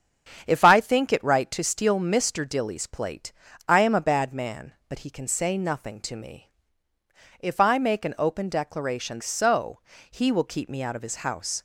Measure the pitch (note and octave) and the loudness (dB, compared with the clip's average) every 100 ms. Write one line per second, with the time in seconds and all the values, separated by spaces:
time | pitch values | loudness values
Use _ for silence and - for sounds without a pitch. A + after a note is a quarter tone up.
0 | _ _ - - - D#3+ F3 G3+ - B3+ | _ _ -20 -16 0 8 8 8 6 0
1 | C4+ G#3+ C#3 C3+ C3 - E3 - G#3+ G3 | 2 0 4 2 2 -4 -4 0 0 2
2 | F3 A3 - - C#3+ C#3 A2 E2+ - - | 2 0 0 -4 -4 -4 -4 -8 -10 -6
3 | G#2 D2 - _ - - - F3+ A3+ G#3 | -8 -8 -16 _ -20 -12 2 4 6 2
4 | D#3 C#3+ C3 C3 B2 F#2+ C#2+ _ _ C3+ | 2 2 0 -6 -8 -8 -14 _ _ -12
5 | C#3 - C3 - F3 F#3+ F3+ C#3+ - G#2+ | -12 -10 -6 -2 -2 -2 -2 -4 -8 -12
6 | - A2+ A2+ - _ _ _ _ _ _ | -12 -12 -14 -18 _ _ _ _ _ _
7 | _ _ - _ F3+ E3+ G3 C4 A#3+ G#3+ | _ _ -20 _ -6 2 4 4 0 -2
8 | D#3+ - D#3 F3+ G3 E3 D3 D#3 C#3 B2 | -4 0 -2 0 -4 -4 -4 -4 -4 -4
9 | - A#2 - - A3 F#3+ - - _ - | -6 -10 -8 0 2 2 -2 -14 _ -20
10 | - - B3+ G#3 D3 D#3 A#2 C3+ B2+ A#2 | -20 -2 0 0 -2 -6 -8 -6 -6 -6
11 | A2+ - C3+ F#2+ - - | -8 -6 -6 -6 -8 -8